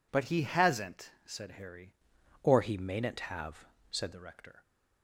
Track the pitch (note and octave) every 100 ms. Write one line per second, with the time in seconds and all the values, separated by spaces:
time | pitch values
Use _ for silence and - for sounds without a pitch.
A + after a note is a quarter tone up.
0 | _ C3+ B2+ E3+ A#2 E3 F3+ A2+ F#2+ -
1 | - _ - - G2+ - F#2+ F2 F#2+ _
2 | _ _ _ - - B2+ G#2 G2+ F#2 G2
3 | A#2+ - - F2+ D#2+ D#2+ - _ _ -
4 | F2+ F2+ F2 - - - _ _ _ _